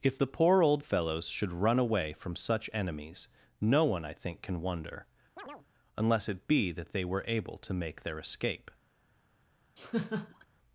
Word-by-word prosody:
If 135 -1 +2
the 140 - +3
poor 175 +7 +6
old 150 -1 +4
fellows 80 - 0
should 105 -4 -2
run 110 +8 +3
away 110 -11 +2
from 85 +2 -8
such 110 +3 -1
enemies, 85 -7 -4 0.3
no 130 +9 +5
one 90 - +1
I 75 - -7
think 85 -1 -9
can 90 -3 -4
wonder, 85 -3 -5 0.9
unless 110 0 +3
it 100 -3 -6
be 105 - +4
that 85 +1 -9
they 95 -3 -2
were 95 +2 -2
able 115 -2 -2
to - - -8
make 85 -4 -5
their - - -5
escape. - - -2
100 Hz, 155 wpm, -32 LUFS, 85-120 Hz, 0.9 s, poor